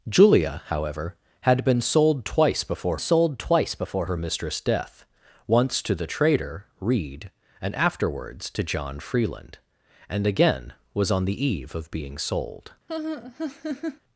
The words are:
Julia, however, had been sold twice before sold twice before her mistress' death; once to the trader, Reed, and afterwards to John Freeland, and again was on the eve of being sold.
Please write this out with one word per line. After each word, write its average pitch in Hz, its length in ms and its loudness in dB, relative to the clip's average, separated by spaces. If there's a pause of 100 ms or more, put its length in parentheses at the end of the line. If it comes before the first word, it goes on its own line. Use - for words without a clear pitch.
Julia, 104 580 6
however, 76 480 -4 (260)
had 127 220 4
been 123 180 2
sold 151 440 2
twice - 380 2
before 85 340 -2
sold 165 420 2
twice - 360 0
before - 320 -4
her 87 120 -2
mistress' 82 440 -6
death; - 440 -2 (420)
once 123 340 2
to - 140 0
the - 120 -4
trader, 120 600 0 (120)
Reed, 92 520 -2 (300)
and 98 140 -4
afterwards 69 760 -2
to 101 120 -2
John 73 360 -4
Freeland, 98 580 -2 (520)
and 101 180 0
again 98 460 2 (200)
was 98 160 2
on 95 160 2
the 101 200 -2
eve 82 300 -2
of 82 160 -6
being 69 260 -6
sold. 58 560 -6 (1400)